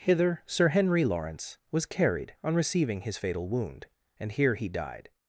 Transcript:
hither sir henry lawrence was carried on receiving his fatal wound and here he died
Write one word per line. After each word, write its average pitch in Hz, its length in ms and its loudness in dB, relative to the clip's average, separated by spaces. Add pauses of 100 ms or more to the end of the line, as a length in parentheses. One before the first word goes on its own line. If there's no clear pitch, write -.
hither 175 460 2
sir 170 220 4
henry 175 360 4
lawrence 80 540 -4 (100)
was 156 160 -2
carried 113 480 0 (100)
on 160 120 -2
receiving 151 460 0
his 101 180 -8
fatal 87 320 -4
wound 95 380 -4 (300)
and 107 140 -6
here 131 240 2
he 101 140 -6
died 73 400 -8 (200)